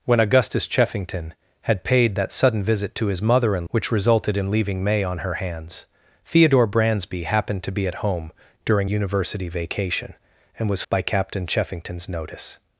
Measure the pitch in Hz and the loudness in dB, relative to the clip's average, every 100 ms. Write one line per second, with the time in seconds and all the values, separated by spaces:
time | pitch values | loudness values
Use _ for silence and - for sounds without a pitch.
0 | - 117 107 131 - 113 - - 120 104 | 2 2 6 4 4 -2 0 2 2 0
1 | 92 90 82 - _ _ - 104 - 127 | -6 -6 -8 -14 _ _ -2 -2 2 2
2 | 117 98 95 - 131 110 98 107 98 - | 2 0 -2 2 2 2 0 0 -2 -2
3 | 107 92 107 127 117 95 85 113 - 110 | -2 0 2 2 2 0 -2 -2 0 2
4 | 101 113 - 98 98 110 101 95 98 107 | 4 2 2 -2 0 0 0 -2 0 0
5 | 92 87 92 82 92 82 82 - - _ | -2 -4 -4 -4 -6 -8 -8 -10 -10 _
6 | _ _ - 165 160 131 113 110 110 107 | _ _ 0 4 6 6 4 2 2 0
7 | - 90 82 107 - 101 - 98 92 - | -4 -6 -2 -2 0 -4 -4 -2 -4 -2
8 | 107 87 80 - _ _ - 104 98 104 | -2 -2 -6 -14 _ _ 0 2 2 -2
9 | 98 98 92 101 90 85 85 - 95 - | 0 0 -2 -4 -4 -4 -4 -4 -2 -4
10 | - - _ _ _ - 110 101 - 98 | -8 -16 _ _ _ -4 -2 0 0 -2
11 | - 98 95 101 87 - 95 87 - 90 | 0 -2 -2 -4 -2 -2 -2 -6 -8 -8
12 | - 85 80 - - - _ | -6 -6 -8 -6 -8 -8 _